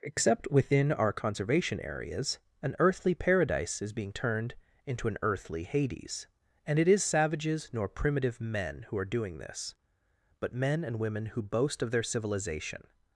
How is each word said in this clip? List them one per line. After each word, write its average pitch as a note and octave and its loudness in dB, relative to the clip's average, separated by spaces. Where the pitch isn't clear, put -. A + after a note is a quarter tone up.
Except - 2
within C#3 4
our G#2+ 2
conservation A2 -2
areas, D2+ -6
an C3+ -2
earthly F#3 4
paradise D3 2
is G#2 -6
being G#2 -4
turned A2+ -2
into A#2+ -4
an G#2 -2
earthly F#2 -2
hades; - -4
and D3+ 2
it E3 6
is G3 8
savages D#3 0
nor G#2+ 0
primitive C3 0
men G#2 -4
who A2 -2
are F#2+ 0
doing G2+ -4
this, - -10
but - -4
men C#3 0
and A#2+ -4
women A2 -2
who A#2 -4
boast A#2 0
of A#2 -2
their A#2 2
civilization. G2+ -4